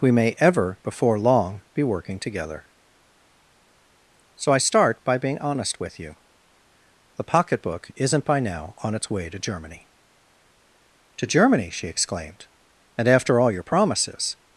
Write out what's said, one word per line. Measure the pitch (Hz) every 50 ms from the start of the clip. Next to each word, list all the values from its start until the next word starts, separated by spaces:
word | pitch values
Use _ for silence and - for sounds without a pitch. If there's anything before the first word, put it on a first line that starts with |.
We | 147 127
may | 120 120 113 113 107 -
ever | 147 175 180 143 92 90 92 _
before | _ - - - 131 120 110 104
long | 104 123 131 117 92 90 101 98 _ _ _
be | 147 147
working | 127 101 85 - - 98 92
together. | - 120 101 92 80 80 78 76 - _ _ _ _ _ _ _ _ _ _ _ _ _ _ _ _ _ _ _ _ _ _ _ _ _ _ _ _ _ _ _ _ _ _
So | - - 151
I | 139
start | 131 - - - 220 190 120 113 _ _
by | - 127 127
being | - 135 143
honest | - - 143 143 135 101 - - _
with | 90 82 - -
you. | 82 76 78 _ _ _ _ _ _ _ _ _ _ _ _ _ _ _ _ _ _ _ _
The | - 110
pocketbook | - - 165 - - 139 110 - 90 85 87 - - -
isn't | - 131 131 151 156 -
by | - 147 139
now | 127 101 87 78 76 85 -
on | - - 110 107
its | 110 - -
way | 110 98 85 82
to | 95
Germany." | 92 - - 101 85 80 80 80 - _ _ _ _ _ _ _ _ _ _ _ _ _ _ _ _ _ _ _ _ _ _ _ _ _ _ _
"To | - -
Germany?" | - - 156 208 269 247 139 92 85
she | - - - 85
exclaimed. | - - - - - 85 80 76 - _ - _ _ _ _ _ _ _ _ _ _
"And | - 117
after | 123 131 127 - - 127 120
all | 123 120
your | 101 90
promises!" | - - 156 180 214 196 87 - - - - - - - - _ _ _ _